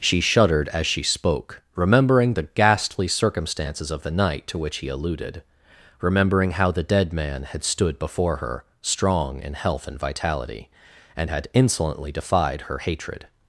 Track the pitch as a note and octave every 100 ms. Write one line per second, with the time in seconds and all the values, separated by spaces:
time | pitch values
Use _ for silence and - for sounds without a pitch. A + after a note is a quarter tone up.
0 | - F2+ - - G2+ D#2 D2 E2 D#2+ -
1 | - - F#2 C#2 - - _ - F2+ B2
2 | C3+ C3 A#2+ G2 D2 - G#2+ G#2 - -
3 | F2+ - A2 F2+ E2 - D2 D#2 D#2 D2+
4 | E2 E2+ F#2+ D#2 - E2+ D2+ - C2+ C2+
5 | E2 D2 - - _ _ _ - - _
6 | F2+ F#2+ F#2+ F#2+ F#2 E2+ F#2 F2 E2 G2+
7 | F2 D#2+ D2 C2+ C#2 D2 - - F2+ C#2+
8 | D2+ - F2 D2 A#1+ B1 _ _ - -
9 | G3 F2+ C#2 C2+ - D2 F#2+ D#2+ - C2+
10 | C#2 C#2+ E2+ D2 A#1+ G#1 - _ - -
11 | _ - D#2+ D2 - B2+ C3 - D#2+ C#2+
12 | D2 D2 - F#2 D2 C#2 - C#2 - D2+
13 | - - - _